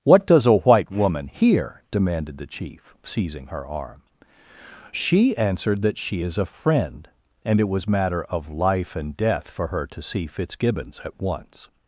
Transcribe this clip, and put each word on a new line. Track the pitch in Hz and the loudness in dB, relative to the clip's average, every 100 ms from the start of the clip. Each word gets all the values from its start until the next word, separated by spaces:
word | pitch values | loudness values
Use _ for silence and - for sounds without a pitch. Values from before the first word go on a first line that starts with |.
What | - 190 | 8 6
does | - 165 | 8 6
a | 120 | 8
white | 104 123 110 85 | 6 6 6 4
woman | 98 101 76 69 | 0 0 0 -8
here?" | - 240 151 - - _ | 0 2 2 -2 -12 _
demanded | 104 92 85 76 71 | -2 0 0 -6 -10
the | 71 | -14
chief, | - 76 - _ _ | -12 -12 -14 _ _
seizing | - - 87 73 67 | -8 -6 -6 -8 -10
her | 78 | -12
arm. | 69 76 65 - _ _ _ _ _ - - - - | -8 -8 -10 -16 _ _ _ _ _ -20 -20 -20 -14
She | - - 185 254 214 | -8 0 2 2 0
answered | 104 92 - 101 | -2 -2 -2 0
that | 104 - | -2 -2
she | - 90 | -8 -6
is | 87 87 | -4 -4
a | |
friend | 95 - 156 151 78 65 - _ _ _ | -6 -4 0 0 -2 -10 -20 _ _ _
and | 110 107 | 0 2
it | 104 | 2
was | 95 107 | -2 -2
matter | 101 95 87 | 0 0 -2
of | - 85 76 | -4 -6 -6
life | 76 92 95 87 | -2 0 0 -4
and | 82 76 | -8 -8
death | 73 110 82 - | -4 -2 -2 -8
for | - - | -8 -6
her | 87 69 | -4 -6
to | - | -10
see | - 98 82 | -8 -6 -6
Fitzgibbons | - 90 - 120 98 - - | -8 -10 -2 -2 -2 -8 -12
at | 82 - | -14 -8
once. | 95 78 - - - _ | -6 -6 -10 -20 -20 _